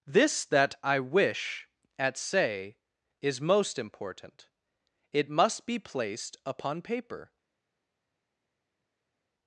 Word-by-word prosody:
This 295 - +4
that 140 -1 +4
I 140 0 +3
wish 130 -1 +1 0.3
at 135 -1 0
say 105 - 0 0.4
is 140 -2 -1
most 200 +6 +3
important; 105 - -11 0.6
it 145 0 +1
must 210 +8 +3
be 240 0 -2
placed 115 - -6
upon 140 +4 -5
paper." 235 +4 -7
145 Hz, 95 wpm, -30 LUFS, 130-205 Hz, 0.6 s, This